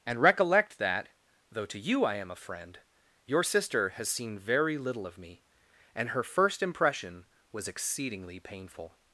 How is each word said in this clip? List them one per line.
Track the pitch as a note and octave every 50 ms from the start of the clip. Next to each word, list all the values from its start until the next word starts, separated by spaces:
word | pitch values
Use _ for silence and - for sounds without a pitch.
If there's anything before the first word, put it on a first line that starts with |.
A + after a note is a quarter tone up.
| _
And | B2 A#2+ A#2
recollect | C3 F3+ F#3+ - F#3+ E3+ F3+ G#3 G#3 - - -
that, | G#2 F#2+ F2+ G#2 - - _ _ _ _ _ _ _ _
though | - A2 G#2
to | G2+ - G#2
you | G#2+ D#3 B3 C#4 A#3
I | A#2 G2+
am | G2+ G2 F2+
a | F2+
friend, | - - - F#2 F2 E2+ F2+ F2+ - _ _ _ _ _ _ _ _ _
your | - C3 E3
sister | F3 - - G#3 G3 - - A#2 G2+ F#2+
has | - - A2+ -
seen | - - A#2+ A2+ G#2+ G2
very | F#2+ G#2+ A#2+ C#3+ D#3 D#3 D#3
little | C#3+ C3 B2+ B2 A#2 F#2+
of | F2+ E2+
me, | F#2+ F2+ E2+ F2 _ _ _ _ _ _ _ _ _ _ _ _
and | - A#2+ A#2
her | - C3 A#2
first | - - F3+ F#3+ G3+ - -
impression | F#3+ F#3 E3 - E3 D3 C#3 - - F2+ F2 F2 F2 _ _ _ _ _ -
was | G#2+ F#2+ G2
exceedingly | F2+ - - - - - C#3 C3 G#2+ F#2+ F#2 F2 F2+ F#2
painful. | _ - G#2 F#2+ F#2 F#2 - - E2 E2+ _ _ _ _